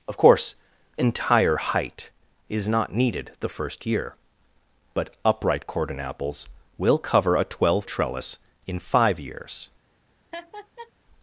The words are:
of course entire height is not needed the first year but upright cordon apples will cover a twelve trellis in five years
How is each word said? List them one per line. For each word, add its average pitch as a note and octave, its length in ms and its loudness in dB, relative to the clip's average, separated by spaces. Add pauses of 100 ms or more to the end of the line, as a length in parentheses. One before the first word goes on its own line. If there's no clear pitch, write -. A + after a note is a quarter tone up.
of - 100 -8
course - 380 6 (400)
entire A2+ 600 2
height - 540 -4 (380)
is G#2+ 180 -2
not A2+ 260 0
needed G#2 380 -2 (100)
the G2+ 80 -4
first - 360 -8
year F2 320 -4 (760)
but - 220 -4 (100)
upright G2+ 420 0
cordon C#2+ 320 -4
apples C#2 480 -8 (300)
will A#2 220 2
cover F#2 360 2
a D2+ 100 2
twelve F#2 420 0
trellis C2 520 -4 (280)
in F2+ 120 -6
five A2+ 400 2
years - 500 -12 (1500)